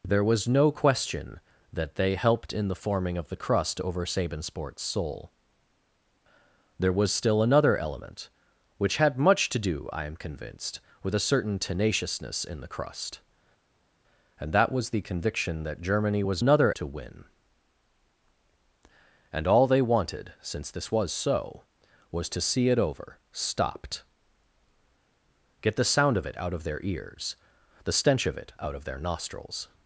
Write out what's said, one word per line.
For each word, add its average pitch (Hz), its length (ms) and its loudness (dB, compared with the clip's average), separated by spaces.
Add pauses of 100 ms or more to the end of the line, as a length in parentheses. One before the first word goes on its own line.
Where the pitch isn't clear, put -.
There 101 200 2
was 110 240 2
no 139 240 6
question - 680 0 (320)
that 80 240 -4
they 95 200 2
helped 117 380 0
in 101 140 0
the 92 80 -2
forming 92 420 -2
of 85 120 -4
the 92 60 -4
crust - 460 0
over 90 240 -2
Sabinsport's 80 760 -4
soul. - 500 -4 (1500)
There 92 120 4
was 98 220 2
still 107 300 2
another 135 340 6
element, - 520 -8 (480)
which 98 200 0
had 147 200 4
much 175 320 4
to 127 100 0
do, 90 340 -2
I 76 120 -4
am 78 120 -8
convinced, 57 600 -10 (240)
with 92 100 0
a 104 60 2
certain 104 400 0
tenaciousness - 840 -2
in 76 180 -8
the 64 60 -12
crust, - 540 -10 (1160)
and 78 140 -4
that 107 200 4
was 127 160 -2
the 107 120 0
conviction 85 640 -2
that 73 180 -6
Germany 104 420 2
was 98 220 0
another 135 360 4
to - 100 -4
win; 62 400 -10 (2000)
and 78 160 -2
all 117 200 8
they 131 140 6
wanted, 113 600 0
since - 300 -10
this - 200 -8
was 107 220 0
so, - 500 -2 (480)
was 85 180 -4
to 110 120 -4
see 123 280 2
it 120 100 4
over - 400 -2 (120)
stopped - 720 -4 (1600)
get 107 160 0
the 120 80 2
sound 143 320 4
of 87 100 0
it - 100 -8
out 90 160 -4
of 80 100 -6
their 76 200 -4
ears, 76 520 -6 (500)
the - 80 0
stench 135 340 4
of 71 100 -2
it - 220 -14
out 71 160 -6
of 71 100 -12
their 67 140 -8
nostrils. - 680 -6 (160)